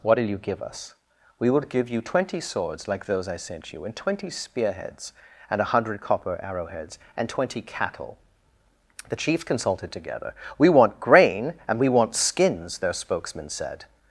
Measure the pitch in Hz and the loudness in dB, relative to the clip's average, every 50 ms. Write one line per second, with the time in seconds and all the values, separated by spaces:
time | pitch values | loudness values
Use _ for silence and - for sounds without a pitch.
0 | - 107 113 123 117 104 101 95 - 104 95 95 - - - - - - - _ | 6 4 4 4 4 -2 -4 -4 -4 -6 -6 -6 -8 -12 -12 -14 -16 -16 -18 _
1 | _ _ _ _ _ _ _ _ 113 120 131 147 139 143 - 127 123 120 120 113 | _ _ _ _ _ _ _ _ 2 4 4 4 0 2 0 0 0 0 -2 -4
2 | 113 - - 175 190 185 - 170 - - - 104 90 82 78 78 - - 98 98 | -4 2 2 2 2 2 -4 -8 -8 -4 -4 -2 -2 -2 -4 -6 -4 -4 -4 -4
3 | - - 101 95 90 95 87 85 - - 90 80 - - - 76 87 104 117 - | -2 -2 -2 -2 -2 -4 -8 -8 -8 -12 -12 -12 -12 -14 -14 -10 -10 -10 -10 -4
4 | - 196 202 202 - 180 - - - - _ 127 113 101 92 92 - - - - | -4 -4 -4 -4 -6 -10 -10 -10 -12 -6 _ -2 0 0 -2 -4 -10 -12 -12 -14
5 | - - _ - - - - - - - 104 104 101 - - 117 113 110 104 104 | -18 -18 _ -20 -20 -20 -20 -20 -6 -4 0 0 0 2 2 0 2 0 -8 -8
6 | - - 107 - - 95 87 - - 98 95 90 85 82 87 80 80 82 - _ | 0 0 0 0 0 -6 -6 -6 -6 -6 -6 -6 -6 -6 -8 -10 -12 -12 -16 _
7 | - - _ - 117 117 - - 135 - - 120 - - - - 104 90 - - | -20 -14 _ -6 -6 -4 -2 -4 -4 -4 -4 -10 -10 -10 -4 -4 -4 -4 -4 -10
8 | 65 - - _ _ _ _ _ _ _ _ _ _ _ _ _ _ _ _ - | -14 -14 -14 _ _ _ _ _ _ _ _ _ _ _ _ _ _ _ _ -20
9 | - - - - - 151 160 160 - - 147 113 - 104 95 - - 90 - 95 | -10 -8 -6 -4 0 0 0 0 0 -4 -4 -2 0 -2 -2 -2 -4 -10 -10 -10
10 | 80 71 60 58 - - - - - - - - 143 180 170 135 117 104 - - | -10 -8 -10 -8 -8 -10 -12 -12 -16 -16 2 4 6 8 10 8 8 8 4 -4
11 | - 117 139 180 180 110 85 98 117 151 165 - - - 110 113 135 131 123 120 | 4 8 8 10 10 8 2 -2 -4 -6 -6 -8 -4 -4 0 2 2 4 6 4
12 | 110 113 - - - - - - 180 185 117 85 85 85 - - - 87 87 - | 4 4 0 -2 -2 -2 2 2 2 2 2 -2 -8 -10 -8 -4 -4 -4 -2 -4
13 | - _ 95 85 - - - 82 76 73 - - 80 67 69 - - _ _ _ | -4 _ -4 -4 -4 -8 -12 -12 -10 -10 -8 -8 -8 -8 -8 -12 -16 _ _ _
14 | _ _ | _ _